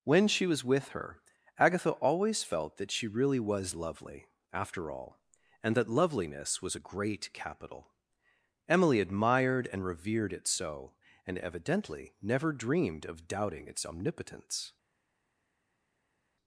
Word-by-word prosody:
When 175 - +7
she 205 -2 +4
was 155 -6 +1
with 135 +2 +2
her, - - -9 0.4
Agatha 170 -1 +6
always 205 +8 +2
felt 75 0 -4
that 100 - -6
she 120 - 0
really 130 +5 +2
was 100 -5 -1
lovely, 80 -3 -9 0.3
after - - -5
all, 65 - -12 0.4
and 110 +1 +1
that 120 -3 +3
loveliness 115 - +1
was - - -3
a - - -9
great 100 0 -4
capital. - - -12 0.7
Emily 160 - +6
admired 125 +6 +3
and 95 0 -4
revered 100 +4 -2
it - - -6
so, 65 0 -1 0.3
and 90 - -5
evidently 90 - -4
never 135 +10 +1
dreamed 125 - 0
of 80 0 -12
doubting 100 +1 -4
its - - -4
omnipotence. - - -6
115 Hz, 130 wpm, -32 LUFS, 90-140 Hz, 0.7 s, When